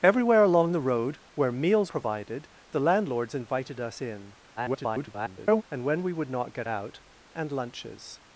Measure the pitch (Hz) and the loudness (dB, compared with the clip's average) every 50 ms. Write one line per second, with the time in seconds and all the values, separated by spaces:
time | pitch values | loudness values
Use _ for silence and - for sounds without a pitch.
0 | - 180 202 247 240 233 233 220 208 190 175 170 170 165 175 165 131 131 123 117 | 6 6 6 6 4 6 6 8 8 8 8 6 4 4 2 0 2 2 2 2
1 | 117 131 147 - - - - 147 139 127 120 127 147 175 214 214 202 170 - 147 | 0 -2 -4 -8 -18 -12 -2 0 0 0 2 0 2 2 2 2 2 0 -4 -4
2 | - 113 107 107 104 - 110 143 156 - - - - - - 147 139 160 185 214 | -2 -2 -4 -4 -6 -8 -10 -10 -10 -14 -20 -20 -16 -4 -2 2 2 4 4 2
3 | 208 147 123 120 120 117 - 135 120 - 135 131 131 - 139 120 120 117 113 - | 2 0 -2 -2 -2 -4 -6 -8 -4 -4 -4 -4 -4 -6 -8 -8 -8 -8 -6 -8
4 | 135 120 107 101 98 101 101 - - - - 113 120 120 131 - 131 113 110 - | -8 -8 -8 -10 -14 -18 -20 -20 -20 -16 -8 -8 -4 -4 -4 -2 -2 -4 -4 -4
5 | - 107 - 104 107 - 95 107 107 208 214 220 - - 151 127 123 139 151 170 | -6 -8 -8 -8 -8 -8 -8 -4 0 2 2 2 0 -6 -8 -4 -2 -2 -2 0
6 | 185 185 175 160 151 127 131 123 123 127 - 135 113 117 113 101 101 - - - | -2 -4 -4 -4 -6 -4 -4 -4 -4 -4 -6 -8 -6 -4 -4 -6 -6 -10 -14 -16
7 | - - - - - - - 165 160 151 143 135 123 123 - - - 113 104 101 | -20 -20 -20 -20 -20 -14 -10 -8 -6 -4 -4 -6 -6 -6 -10 -12 -14 -14 -14 -14
8 | - - - - - - - | -16 -18 -18 -20 -20 -20 -20